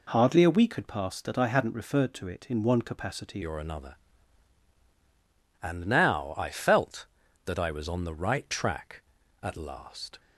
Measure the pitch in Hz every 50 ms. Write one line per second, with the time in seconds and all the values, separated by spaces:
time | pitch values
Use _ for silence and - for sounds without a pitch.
0 | _ - - 113 117 127 151 170 175 170 156 208 233 226 - - 104 - - 107
1 | 95 92 - - _ - 110 131 127 117 120 139 123 113 - 117 - - - 143
2 | 135 127 - - 104 90 90 - - - 127 110 107 120 127 117 - - 120 -
3 | - 95 - - 104 - - 104 90 80 78 76 76 80 80 76 69 69 67 _
4 | _ _ _ _ _ _ _ _ _ _ _ _ _ _ _ _ _ _ _ _
5 | _ _ _ _ _ _ _ _ _ _ _ _ - 87 85 87 87 98 120 151
6 | 185 147 95 73 69 71 78 - 87 78 - - - - 107 - - - - -
7 | - _ _ _ _ _ _ _ _ - 87 92 87 80 76 76 76 85 87 90
8 | 87 85 80 76 87 104 127 143 - _ - - - 110 80 - - _ - -
9 | _ _ _ _ _ _ _ _ - 98 - - 78 71 67 60 - - - -
10 | - - - - _ _ _